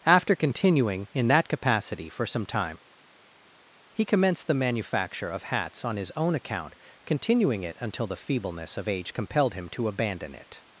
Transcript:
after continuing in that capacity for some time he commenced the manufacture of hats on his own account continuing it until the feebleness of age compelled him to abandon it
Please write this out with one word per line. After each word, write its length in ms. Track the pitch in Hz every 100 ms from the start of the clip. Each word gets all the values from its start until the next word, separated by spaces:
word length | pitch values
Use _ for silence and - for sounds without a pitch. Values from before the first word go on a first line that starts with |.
after 300 | - 180 -
continuing 720 | 196 147 - 190 156 113 95 101
in 140 | 139 120
that 200 | 151 -
capacity 600 | - 131 110 - - 82
for 160 | -
some 200 | 117 -
time 340 | 101 110 85 80 - - - - - - - - - - -
he 120 | -
commenced 420 | 220 196 190 170 -
the 60 |
manufacture 760 | 139 127 117 104 113 95 - 92
of 140 | 90
hats 400 | - 120 82 -
on 140 | 123 104
his 160 | 95
own 180 | - 165
account 420 | 156 - 95 78 - - -
continuing 580 | - 147 - 240 185 104
it 120 | 87 -
until 260 | 113 - 110
the 80 |
feebleness 600 | 90 - 131 95 85 82 -
of 100 | 98
age 240 | 95 87
compelled 420 | - 104 151 135
him 140 | 92 90
to 220 | - 110
abandon 440 | 101 110 92 76
it 300 | 65 - - - -